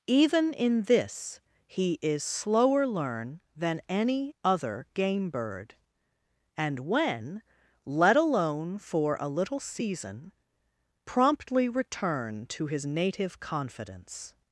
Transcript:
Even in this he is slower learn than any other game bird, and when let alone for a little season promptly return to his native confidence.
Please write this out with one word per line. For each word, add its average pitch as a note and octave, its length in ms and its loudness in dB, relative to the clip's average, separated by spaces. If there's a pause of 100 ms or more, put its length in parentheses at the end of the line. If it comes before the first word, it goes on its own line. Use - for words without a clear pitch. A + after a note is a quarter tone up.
Even D#4 460 6
in A#3 300 2
this G3 560 0 (280)
he F3+ 340 0
is D3+ 220 0
slower C4 640 2
learn C#3 540 -4 (160)
than D#3+ 320 -2
any C4 560 0
other C3+ 500 0
game F#3+ 360 0
bird, A2 460 -6 (840)
and D3 240 -2
when F3 600 -2 (440)
let E3+ 320 6
alone F3+ 640 2
for D3+ 420 0
a C#3+ 80 -4
little F#3 320 -2
season E3 720 -8 (760)
promptly B3+ 640 2
return C#3 760 -4
to - 200 -6
his C#3+ 200 -4
native F3 560 -2
confidence. A2 920 -10 (180)